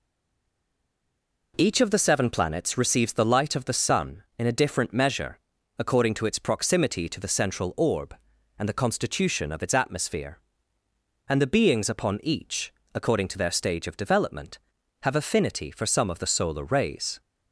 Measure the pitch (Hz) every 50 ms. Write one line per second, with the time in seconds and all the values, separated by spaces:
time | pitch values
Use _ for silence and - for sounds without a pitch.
0 | _ _ _ _ _ _ _ _ _ _ _ _ _ _ _ _ _ _ _ _
1 | _ _ _ _ _ _ _ _ _ _ _ - 151 214 - - 127 101 104 104
2 | - - 151 135 127 113 - - 87 80 78 87 - - - 127 120 - - 127
3 | 117 - - - 110 110 120 131 147 151 - 147 - - - - - - 139 104
4 | 73 67 67 101 - _ _ - 117 120 120 - 147 143 - - 120 - - 123
5 | 135 139 - - 76 64 - _ _ _ _ _ _ _ _ - 117 - 131 123
6 | 117 110 107 - 113 107 - - - - 113 - - - 185 180 156 117 - 92
7 | 85 82 - - 95 95 - - 110 95 - - 92 90 - - 165 147 98 76
8 | 71 - - _ _ _ _ _ _ _ _ - 107 101 - - 127 117 - -
9 | - 110 - - 190 180 - - 82 73 78 80 92 - - 131 120 - 92 90
10 | - - - 80 71 71 - _ _ _ _ _ _ _ _ _ _ _ _ _
11 | _ _ _ _ _ - 139 139 143 127 - 226 233 185 127 110 101 - 107 -
12 | - 104 98 - - 156 151 - - _ - - - - _ _ _ _ _ 107
13 | - - 117 101 95 90 - 95 92 87 - - - 104 85 82 - - - -
14 | 101 - 185 208 165 - - 73 71 - - - _ _ _ _ _ _ _ _
15 | - 135 135 151 147 - - 220 175 110 - - - 69 - - 110 - - -
16 | 120 95 85 - 92 - - - 95 82 76 76 71 - 131 139 113 78 65 -
17 | - - - - _ _ _ _ _ _